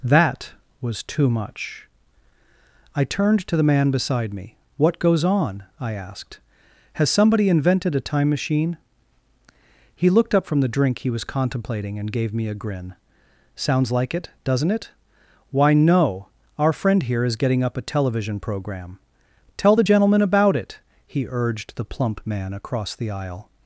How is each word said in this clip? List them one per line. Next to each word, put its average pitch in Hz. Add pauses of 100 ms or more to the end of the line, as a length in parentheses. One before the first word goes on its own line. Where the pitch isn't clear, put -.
That 143 (320)
was 117
too 143
much. - (1120)
I 143
turned 202
to -
the 151
man 139
beside 120
me. 95 (220)
"What 160
goes 170
on?" 156 (160)
I 117
asked. 98 (540)
"Has 147
somebody 214
invented 175
a 139
time 147
machine?" 151 (1160)
He 180
looked 214
up 190
from 147
the 131
drink 131
he 127
was 117
contemplating 110
and 107
gave 113
me 113
a 107
grin. 92 (600)
"Sounds 131
like 123
it, 175 (140)
doesn't 131
it? 220 (600)
Why, 143
no; 151 (280)
our 156
friend 196
here 120
is 120
getting 127
up 123
a 123
television 110
program. 92 (580)
Tell 208
the 220
gentleman 208
about 202
it," 107 (300)
he 135
urged 117
the 113
plump 113
man 98
across 104
the 113
aisle. 95 (160)